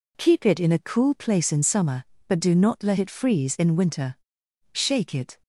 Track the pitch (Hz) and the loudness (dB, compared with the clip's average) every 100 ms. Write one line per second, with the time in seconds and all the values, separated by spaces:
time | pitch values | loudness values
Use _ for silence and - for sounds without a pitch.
0 | _ - - 339 220 170 170 165 - 233 | _ -2 2 4 2 2 2 0 -2 0
1 | 269 277 - 190 - 147 147 220 160 131 | 0 0 -2 0 0 0 0 0 -2 -4
2 | - - _ 180 180 175 208 - 202 196 | -10 -20 _ 0 2 4 2 0 -2 -2
3 | 190 - 262 185 131 - 170 165 185 151 | -4 -4 -2 0 -2 0 0 2 0 -2
4 | 131 - _ _ _ _ _ - - 269 | -8 -8 _ _ _ _ _ -6 -2 -2
5 | 180 139 123 - | -2 -6 -8 -14